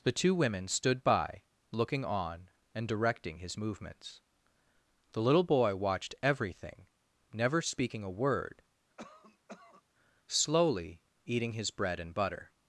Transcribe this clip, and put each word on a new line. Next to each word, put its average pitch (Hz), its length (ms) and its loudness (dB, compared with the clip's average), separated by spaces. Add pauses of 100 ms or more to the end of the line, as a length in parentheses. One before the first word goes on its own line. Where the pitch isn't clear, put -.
The 127 80 2
two 180 220 2
women 107 340 0
stood 127 360 0
by, - 400 2 (280)
looking 117 320 -2
on 90 460 -4 (240)
and 113 140 -4
directing 110 500 -2
his 87 200 -10
movements. - 640 -8 (920)
The 113 100 -2
little 143 220 6
boy 123 320 4
watched 95 480 -2
everything, 123 640 -2 (460)
never 131 300 0
speaking 117 400 -4
a 95 80 -8
word, 117 500 -2 (1700)
slowly 123 720 0 (240)
eating 117 300 -2
his 110 160 -4
bread 90 300 -2
and 82 140 -10
butter. 95 380 -2 (160)